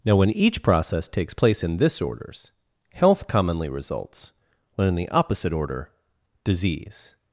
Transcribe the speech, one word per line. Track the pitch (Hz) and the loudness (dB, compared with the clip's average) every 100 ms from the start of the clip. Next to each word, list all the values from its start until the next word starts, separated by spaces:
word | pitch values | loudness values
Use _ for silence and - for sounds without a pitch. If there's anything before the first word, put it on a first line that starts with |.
Now | 113 | 4
when | 101 98 | 4 4
each | 208 220 - | 4 2 2
process | - 82 - 82 - | 2 2 2 -4 -4
takes | - 82 | -4 -4
place | - 117 107 | 2 2 2
in | 85 85 | -2 0
this | 143 - | 0 0
orders, | 71 58 - - - _ _ _ _ | -6 -6 -14 -18 -20 _ _ _ _
health | - 185 196 - | 2 4 4 0
commonly | 107 90 82 78 | 0 0 -2 -4
results; | 67 - 60 50 - - _ _ _ _ | -6 -6 -8 -8 -16 -20 _ _ _ _
when | - 95 | 0 2
in | |
the | 87 90 | 2 0
opposite | - - 98 90 | 0 0 -2 -2
order, | 80 71 65 67 _ _ _ _ _ | -2 -4 -6 -10 _ _ _ _ _
disease. | - 87 98 76 - - - _ _ | -2 0 0 -4 -8 -16 -18 _ _